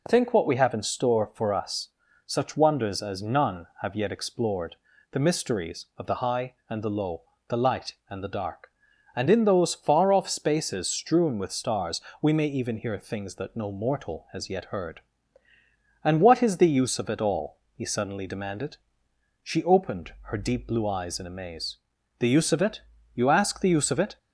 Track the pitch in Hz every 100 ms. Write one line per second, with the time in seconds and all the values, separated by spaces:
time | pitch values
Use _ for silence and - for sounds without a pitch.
0 | - 233 240 214 165 127 131 110 - -
1 | 127 113 104 - 107 95 - - - _
2 | _ _ - - - 147 156 147 107 92
3 | 104 95 107 135 131 90 85 - 101 101
4 | 101 95 - - 110 95 82 - _ _
5 | _ 135 151 180 - 110 85 - - -
6 | - 98 123 123 127 _ _ 110 107 104
7 | 95 82 _ _ _ 120 127 113 - -
8 | _ 98 98 101 90 - - _ _ _
9 | _ - 135 226 214 185 170 - - 151
10 | 190 196 - - 151 151 - 98 87 -
11 | - 165 165 110 92 - - 107 85 82
12 | - - 151 156 151 139 120 107 120 98
13 | - 107 95 - 95 117 104 98 113 139
14 | - 78 _ 95 - 92 - 104 85 80
15 | _ _ _ _ _ _ _ _ _ _
16 | 156 156 208 254 240 175 175 135 123 -
17 | 107 107 107 87 76 _ _ - - -
18 | 98 98 95 98 101 101 143 - _ _
19 | _ _ _ _ - 160 165 185 - 95
20 | 80 - - 107 101 123 - 113 104 95
21 | 87 85 92 92 92 80 - - _ _
22 | _ _ 120 143 - 151 208 - - _
23 | _ - 123 165 202 - 190 160 - 131
24 | 202 - _